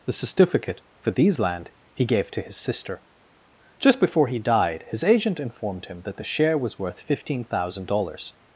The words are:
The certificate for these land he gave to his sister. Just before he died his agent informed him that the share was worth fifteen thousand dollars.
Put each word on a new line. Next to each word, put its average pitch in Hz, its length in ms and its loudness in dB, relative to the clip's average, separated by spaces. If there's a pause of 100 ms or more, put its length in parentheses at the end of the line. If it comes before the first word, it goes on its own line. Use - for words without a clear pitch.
The 120 60 -2
certificate - 680 2 (180)
for - 120 -2
these 151 260 2
land 87 320 -2 (240)
he 127 120 0
gave 110 260 0
to 107 100 -4
his - 160 -10
sister. - 460 -4 (760)
Just 262 200 6
before 156 280 4
he 123 120 -4
died 98 500 2
his - 140 -6
agent 214 360 2
informed 104 460 -6
him 87 160 -12
that 98 160 -8
the 110 60 -10
share 156 340 0
was 123 220 -4
worth 92 200 -6
fifteen 135 440 -4
thousand 92 420 -4
dollars. 90 480 -4 (220)